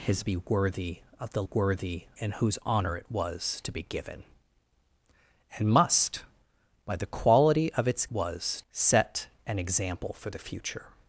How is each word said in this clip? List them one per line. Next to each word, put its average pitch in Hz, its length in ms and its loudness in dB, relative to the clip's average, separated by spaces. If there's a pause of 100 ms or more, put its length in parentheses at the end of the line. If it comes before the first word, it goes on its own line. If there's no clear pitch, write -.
His 101 200 0
be 98 140 -2
worthy 92 640 -2 (180)
of 120 140 -10
the 104 100 -2
worthy 95 640 -2 (120)
in 107 140 -4
whose 107 320 0
honor 95 320 0
it 87 140 -12
was 85 520 -4
to - 80 -4
be 82 140 -8
given, - 400 -8 (1300)
and 107 120 2
must, - 560 4 (600)
by 98 120 -4
the 101 100 -4
quality 151 680 4
of 120 120 0
its - 240 0
was, 87 500 -4 (100)
set - 580 2 (180)
an 107 100 -2
example 92 560 -2
for - 160 -10
the - 80 -10
future. - 480 -10 (240)